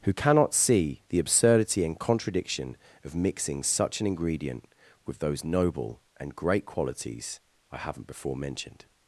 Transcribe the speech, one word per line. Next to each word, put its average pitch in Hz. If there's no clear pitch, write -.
Who 98
cannot 147
see 82
the 87
absurdity 110
and 80
contradiction 87
of 67
mixing 76
such -
an 107
ingredient 80
with -
those 73
noble 76
and 69
great 92
qualities 64
I 65
haven't 71
before 67
mentioned? 67